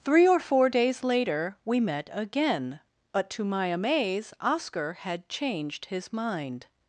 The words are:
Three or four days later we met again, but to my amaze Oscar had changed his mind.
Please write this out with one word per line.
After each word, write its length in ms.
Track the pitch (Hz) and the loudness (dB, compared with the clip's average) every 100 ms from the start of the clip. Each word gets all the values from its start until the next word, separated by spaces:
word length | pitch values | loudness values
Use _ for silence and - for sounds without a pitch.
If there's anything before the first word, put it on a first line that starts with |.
Three 240 | - 320 359 | 6 8 8
or 120 | 370 | 6
four 280 | - 269 262 | 4 4 4
days 360 | 254 247 254 | 4 2 0
later 540 | 254 247 233 147 170 202 - | 0 0 0 -2 -4 -6 -2
we 160 | 247 | 0
met 280 | 214 147 - | 2 -2 -6
again, 680 | 202 208 277 302 165 127 143 _ _ _ | -8 -4 -2 0 0 -4 -10 _ _ _
but 180 | 196 190 | -4 -4
to 120 | - | -4
my 220 | 202 196 185 | -4 -2 -2
amaze 640 | 175 220 311 202 190 220 - | -2 0 0 0 -2 -6 -6
Oscar 540 | 226 330 - 175 151 | -2 -2 -4 -6 -6
had 340 | 175 190 175 _ | -6 -6 -8 _
changed 580 | - 277 180 151 - - | -6 -4 -2 -6 -8 -8
his 280 | 185 180 | -8 -6
mind. 540 | 220 226 180 139 123 - _ | -6 -4 -4 -6 -8 -12 _